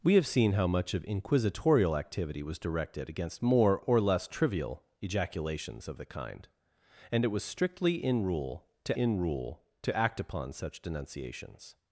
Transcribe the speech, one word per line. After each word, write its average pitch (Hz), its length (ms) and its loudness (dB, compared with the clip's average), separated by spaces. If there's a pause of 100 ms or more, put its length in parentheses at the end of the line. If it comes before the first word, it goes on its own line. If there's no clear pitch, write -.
We 185 120 6
have 180 100 8
seen 110 280 4
how 101 120 4
much 90 300 0
of 82 100 -4
inquisitorial 104 880 2
activity 76 460 -4
was 78 160 -6
directed 80 500 -4
against 82 360 -8
more 120 380 6
or 120 200 4
less 98 260 2
trivial 85 560 -2 (200)
ejaculations 80 840 -4
of 71 120 -10
the - 80 -12
kind, 55 420 -12 (640)
and 117 140 2
it 107 60 0
was 104 120 -2
strictly 175 580 -2
in 123 220 2
rule 76 420 -2 (200)
to - 120 0
in 120 240 0
rule 71 440 -4 (220)
to 117 120 -2
act 113 240 0
upon 69 340 -6
such - 260 -10
denunciations. - 960 -10 (160)